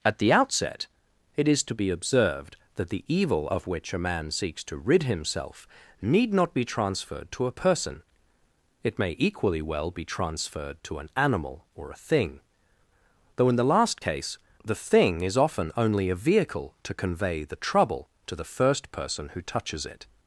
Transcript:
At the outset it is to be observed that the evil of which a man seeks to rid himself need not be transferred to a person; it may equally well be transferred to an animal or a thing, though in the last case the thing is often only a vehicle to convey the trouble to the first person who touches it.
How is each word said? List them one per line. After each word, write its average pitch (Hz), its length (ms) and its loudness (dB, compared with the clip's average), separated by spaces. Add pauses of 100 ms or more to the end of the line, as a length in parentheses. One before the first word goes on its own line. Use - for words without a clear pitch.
At 107 140 2
the 107 160 4
outset - 540 0 (500)
it 147 100 2
is 147 160 4
to 117 120 -4
be 98 160 0
observed 87 640 0 (180)
that 90 140 -4
the - 180 -4
evil 139 420 0
of 95 180 -2
which 87 260 -6
a 92 60 -4
man 85 320 -4
seeks - 340 -6
to 78 120 -10
rid 143 260 2
himself 82 640 -4 (340)
need 208 320 2
not 180 200 2
be 123 120 0
transferred 95 640 -4
to - 140 -2
a 123 60 -2
person; 78 500 0 (840)
it - 140 -2
may 92 200 0
equally 110 420 2
well 78 300 -2
be 85 160 -8
transferred 78 760 -6
to 76 160 -8
an 73 180 -12
animal 85 560 0
or 71 160 -12
a - 80 -16
thing, 92 420 -2 (960)
though 127 140 6
in 123 60 4
the 123 160 4
last 220 280 2
case - 400 -6 (260)
the 104 120 -2
thing 104 460 4
is 95 140 -2
often 131 400 0
only 104 340 2
a 92 60 0
vehicle 127 680 0
to - 100 -6
convey 87 500 -2
the 76 120 -8
trouble 117 520 0 (200)
to 90 80 -8
the 85 80 -8
first - 480 0
person 73 380 -6
who 87 120 -8
touches - 420 -4
it. - 220 -12 (220)